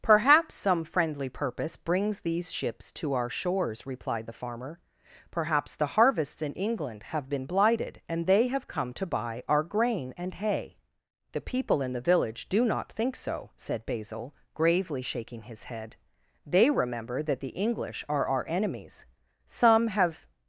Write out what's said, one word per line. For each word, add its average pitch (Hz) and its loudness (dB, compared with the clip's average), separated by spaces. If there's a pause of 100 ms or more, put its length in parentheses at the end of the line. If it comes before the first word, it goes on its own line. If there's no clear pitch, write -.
"Perhaps 262 6
some 175 2
friendly 151 0
purpose - -4
brings 202 0
these 170 -2
ships - -2
to 143 -2
our 120 -2
shores," 170 -2
replied 120 -4
the 113 -12
farmer. 123 -8 (500)
"Perhaps 156 0
the - 0
harvests 220 2
in 147 -2
England 165 -4
have 147 -6
been 135 -2
blighted 190 0
and 170 -2
they 202 6
have 254 -2
come 127 -4
to - -4
buy 117 -4
our 147 4
grain 190 -2
and 175 -6
hay." 165 -2 (560)
"The 147 -2
people 220 0
in 127 0
the 123 -2
village 147 2
do 214 2
not 156 0
think 247 -2
so," - -4
said 117 -4
Basil, 110 -6 (200)
gravely 165 0
shaking 117 -6
his - -8
head. 113 -10 (480)
"They 185 6
remember 123 0
that 156 -2
the 135 -6
English 202 -2
are 147 0
our 127 0
enemies. 156 -4 (400)
Some 226 4
have 185 0 (220)